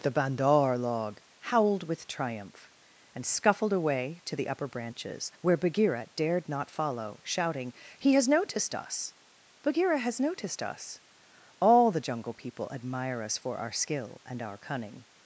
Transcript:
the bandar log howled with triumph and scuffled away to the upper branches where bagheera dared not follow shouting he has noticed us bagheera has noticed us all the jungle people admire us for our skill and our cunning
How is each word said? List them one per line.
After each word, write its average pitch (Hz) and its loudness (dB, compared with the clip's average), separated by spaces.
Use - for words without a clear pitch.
the 139 0
bandar 135 4
log 117 -2
howled 208 2
with 160 -6
triumph 113 -8
and 127 -8
scuffled 208 2
away 156 0
to - -6
the 139 -2
upper 139 -4
branches - -8
where 170 4
bagheera 156 2
dared 165 0
not 143 -4
follow 120 -4
shouting 135 -4
he 277 6
has 269 6
noticed 302 2
us - -8
bagheera 311 2
has 233 -2
noticed 277 -2
us - -10
all 233 8
the 160 0
jungle 117 -6
people - -8
admire 127 -6
us 110 -4
for 113 -6
our 113 -6
skill 120 -6
and 123 -8
our 101 -8
cunning 117 -10